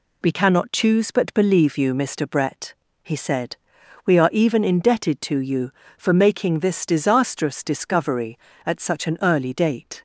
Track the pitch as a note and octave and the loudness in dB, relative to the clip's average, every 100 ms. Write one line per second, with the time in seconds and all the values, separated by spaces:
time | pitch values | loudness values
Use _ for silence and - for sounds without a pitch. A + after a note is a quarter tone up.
0 | _ _ F3 - G3 F3 - - A3 A3 | _ _ -4 2 2 2 0 -2 0 0
1 | G#3+ - E3+ - G#3 F#3+ D3 - C3+ C3 | 0 -2 0 0 4 4 4 2 -2 0
2 | C#3 - D3 D3 C3+ - - _ _ _ | -4 -4 -4 -2 -2 -6 -20 _ _ _
3 | - D3+ - C3+ A#2+ - _ _ _ - | -8 -8 -4 -6 -6 -14 _ _ _ -8
4 | - F3 E3 G#3+ A3+ A3 F#3+ F3+ A#3+ A#3 | 2 4 4 2 2 2 0 2 2 0
5 | - C#3 - C#3 C3+ C3+ B2+ _ - _ | -2 -4 -4 -4 -2 -4 -6 _ -20 _
6 | - F3 G3+ - F3+ D#3+ F#3 F3 - D#3+ | 2 4 4 2 -2 0 -2 -4 -2 0
7 | G3+ A#3 B3 - D3+ - - C#3+ - F3+ | 2 2 0 -4 -6 -6 -6 -6 -2 -2
8 | D3+ B2 A2+ A#2+ _ _ - E3+ - D#3 | -2 -4 -6 -12 _ _ -8 -6 -6 -4
9 | - E3 F#3 D#3 B2+ B2+ E3 A#2+ _ - | -4 -2 0 0 -2 -2 -2 -2 _ -20